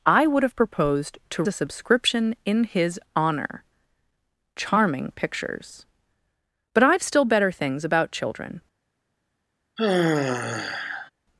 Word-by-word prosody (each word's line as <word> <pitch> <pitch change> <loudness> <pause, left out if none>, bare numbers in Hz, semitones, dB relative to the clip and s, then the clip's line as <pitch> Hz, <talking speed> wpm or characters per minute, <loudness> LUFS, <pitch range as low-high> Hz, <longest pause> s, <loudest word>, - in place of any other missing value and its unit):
I 280 - +7
would 280 -3 +3
have 265 -2 0
proposed 150 -10 -1
to 170 - -2
a - - +1
subscription 225 - +1
in 220 +4 +2
his 175 -6 -1 0.2
honor! 160 -1 -1 0.9
Charming - - +1
pictures. - - -7 0.9
"But 230 +3 +7
I've 340 +8 +6
still 290 -2 +3
better 210 -4 +4
things 145 -3 -5
about 165 0 +1
children. - - -7
205 Hz, 100 wpm, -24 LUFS, 160-240 Hz, 0.9 s, I